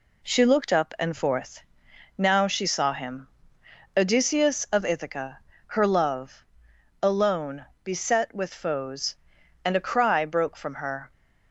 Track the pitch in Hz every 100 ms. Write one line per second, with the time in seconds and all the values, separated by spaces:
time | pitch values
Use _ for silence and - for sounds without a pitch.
0 | _ _ - - 247 285 - 165 160 -
1 | 170 151 147 127 - - _ _ _ -
2 | - - 190 196 196 - 185 - 139 135
3 | 127 131 135 _ - _ - - - -
4 | 190 233 254 302 294 262 - 208 190 170
5 | 151 143 135 131 _ _ _ 220 208 185
6 | 156 131 135 - _ _ - _ _ _
7 | 196 196 208 175 147 139 139 _ - 185
8 | - 226 - 202 185 - 170 143 135 135
9 | - - _ _ _ _ 180 185 - 247
10 | 233 165 156 165 165 - 156 139 143 135
11 | 143 _ _ _ _